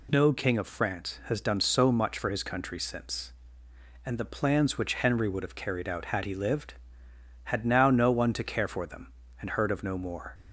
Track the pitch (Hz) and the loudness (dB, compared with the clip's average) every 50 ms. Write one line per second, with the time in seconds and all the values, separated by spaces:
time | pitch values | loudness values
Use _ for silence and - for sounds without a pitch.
0 | - - - 143 143 151 143 - - 131 120 107 95 - - - 113 98 92 87 | -2 2 4 4 6 4 4 4 2 2 2 2 -2 -4 -2 -2 -2 -2 -2 -8
1 | - - - - - - 113 104 - 113 104 98 - - - - 127 131 120 113 | -10 -12 -12 -12 -4 -4 -4 -2 0 -2 0 0 0 0 4 4 4 6 4 4
2 | 110 107 - - - 104 101 98 - - - 92 90 - 90 87 - - - 85 | 0 0 -2 -4 -4 -4 -4 -4 -6 -6 -6 -6 -6 -8 -8 -8 -8 -8 -10 -12
3 | - - - - - - - - - - - - - - - - - - - - | -10 -10 -10 -10 -10 -14 -18 -20 -20 -20 -20 -20 -20 -20 -20 -20 -20 -20 -20 -12
4 | - 131 120 113 110 - - - - 139 143 147 147 135 - - 110 - - - | -8 -6 -4 -4 -6 -8 -4 0 2 4 4 4 4 2 2 -2 -2 -2 -2 0
5 | - 123 123 113 113 104 92 95 90 87 - - - 104 92 90 85 92 87 87 | 2 2 2 2 0 0 0 -4 -6 -6 -10 -8 -6 -4 -4 -4 -4 -4 -6 -6
6 | - - - 101 101 101 95 95 98 107 135 147 - - - - - - - - | -4 -4 -2 -2 -2 -4 -4 -2 0 0 0 -2 -4 -12 -20 -20 -20 -20 -20 -20
7 | - - - - - - - - - - - 113 110 117 120 127 131 135 131 120 | -20 -20 -20 -20 -20 -20 -20 -18 -6 -4 -4 -2 0 4 6 6 6 6 6 6
8 | 120 123 123 120 120 117 110 - 113 - - 117 104 - - 95 87 80 - - | 6 4 4 4 2 2 0 -2 -4 -4 -2 -2 -2 0 -2 -6 -6 -6 -8 -14
9 | - - - - - - - - - 98 - - 107 98 104 90 - 98 95 92 | -14 -16 -18 -20 -20 -20 -14 -12 -8 -4 0 0 0 0 0 -2 -4 -4 -4 -4
10 | 92 90 87 82 - - - - - - | -6 -6 -8 -8 -10 -12 -16 -16 -20 -20